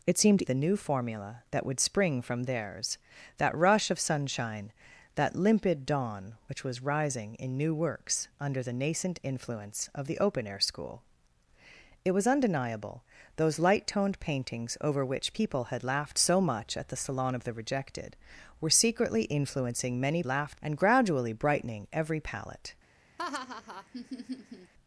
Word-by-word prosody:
It 175 0 +4
seemed 210 -2 +8
the 130 - -1
new 160 +10 +2
formula 120 - -4
that - - -1
would 135 -1 -3
spring 175 -11 +3
from 125 0 -4
theirs, 115 -7 -3 0.4
that - - +1
rush 195 +6 +6
of 185 - -1
sunshine, 120 - -2 0.4
that - - +1
limpid 185 -7 +3
dawn 115 -7 -3
which 140 - -9
was 130 -1 -6
rising 140 -7 -1
in 130 +1 -6
new 160 +2 +1
works 155 -2 -1
under 140 -2 -3
the 125 0 -6
nascent 160 +7 -2
influence 120 -6 -6
of 140 -1 -7
the 165 - -4
'open 185 - +1
air' 100 0 -9
school. - - -1 1.0
It 185 - +4
was 200 +5 +2
undeniable; 125 - 0 0.3
those 160 0 +1
light 190 +5 +5
toned 200 -2 0
paintings 120 -6 -4
over 145 -2 0
which 130 0 -2
people 145 - -2
had 120 +1 -6
laughed 140 +3 -1
so 180 +1 +7
much 185 -3 -1
at - - -8
the 130 - -7
Salon 130 -1 -2
of 125 - -5
the 120 - -6
Rejected 115 +5 -7 0.5
were 160 - -1
secretly 230 - +6
influencing 130 - -2
many 145 +6 +1
laughed, 140 +2 -2
and 150 -1 -4
gradually 185 - +5
brightening 115 -5 -1
every 160 0 -2
palette. - - -10
140 Hz, 150 wpm, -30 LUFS, 120-165 Hz, 1.0 s, seemed